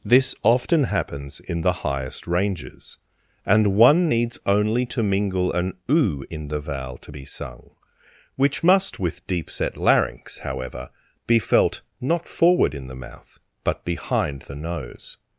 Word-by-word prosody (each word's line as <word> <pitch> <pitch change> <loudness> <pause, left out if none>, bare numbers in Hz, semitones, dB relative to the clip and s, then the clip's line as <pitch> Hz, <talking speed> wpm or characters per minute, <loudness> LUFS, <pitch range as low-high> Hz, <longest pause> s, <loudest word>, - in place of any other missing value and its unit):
This 130 +2 +5
often 135 +6 +4
happens 70 - -3
in 85 -1 -4
the 90 +2 +2
highest 70 -3 -4
ranges, 90 +1 -3 0.5
and 105 -1 +4
one 150 - +6
needs 120 -3 0
only 105 +5 +2
to 115 - -2
mingle 95 -2 0
an 90 +1 -1 0.2
oo 95 - +2
in 75 -2 -7
the 75 0 -2
vowel 65 -4 -6
to - - -14
be 70 -2 -9
sung, 65 -3 -8 0.6
which 140 +4 +1
must 190 - +4
with 85 -4 -3
deep 90 -3 -2
set - - -1
larynx, - - +1
however, 65 -1 -6 0.4
be 115 -1 +4
felt - - +2 0.2
not 165 +6 -1
forward 170 - +3
in 65 -2 -7
the 65 - -9
mouth 65 -1 -13 0.3
but - - -1
behind 75 -5 -2
the 70 - -10
nose. 80 -3 -6
90 Hz, 150 wpm, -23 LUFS, 70-120 Hz, 0.6 s, one